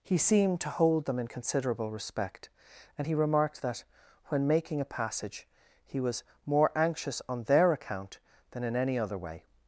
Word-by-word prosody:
He 185 - +1
seemed 195 0 +5
to - - -2
hold 160 -2 +3
them 130 -2 -2
in 120 - -3
considerable 120 -2 -2
respect, 110 -1 -6 0.5
and 145 - -4
he 160 +2 -1
remarked 150 -1 +2
that, 125 -3 -4 0.4
when 140 -1 +1
making 155 -1 +1
a - - -3
passage, 115 -5 -5 0.4
he 135 - -5
was 125 -2 -2 0.2
more 145 +1 +4
anxious 155 -4 0
on 120 -2 -4
their 170 +8 +6
account 95 -9 -6 0.3
than 125 - -7
in 120 0 -2
any 130 0 +1
other 105 -3 -2
way. 85 -2 -10
140 Hz, 175 wpm, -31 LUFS, 120-155 Hz, 0.5 s, their